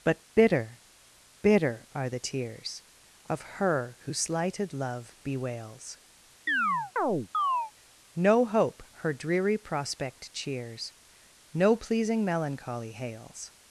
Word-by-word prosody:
But 160 0 +3
bitter, 125 - +5 0.6
bitter 155 - +5
are 135 -4 -3
the 125 0 -5
tears 120 -3 -6 0.5
Of - - -2
her 135 -11 -1
who 145 - -5
slighted 170 +5 -1
love 125 -4 -6
bewails; 125 -5 -7 2.1
No 210 +8 +6
hope 220 -1 +2 0.2
her 160 - 0
dreary 180 +10 +1
prospect 140 - -5
cheers, 120 -5 -6 0.6
No 195 +8 +6
pleasing 225 -1 +1
melancholy 135 - -3
hails. 115 -1 -10
145 Hz, 95 wpm, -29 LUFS, 125-190 Hz, 2.1 s, No